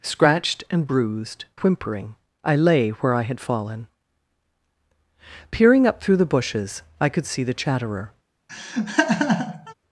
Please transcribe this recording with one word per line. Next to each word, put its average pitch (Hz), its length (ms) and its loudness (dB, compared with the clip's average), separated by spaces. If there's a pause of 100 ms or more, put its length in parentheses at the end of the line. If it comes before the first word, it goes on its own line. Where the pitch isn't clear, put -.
Scratched - 680 2
and 165 160 0
bruised 110 600 -4 (100)
whimpering, 110 600 -2 (300)
I 151 100 2
lay 147 360 4
where 123 220 0
I 120 100 0
had 120 180 -6
fallen. 110 460 -6 (1600)
Peering 247 340 6
up - 140 0
through 190 160 2
the 180 100 4
bushes, 117 560 -2 (200)
I 143 80 2
could - 160 -4
see - 180 -4
the 123 100 -2
Chatterer. 113 600 -4 (1800)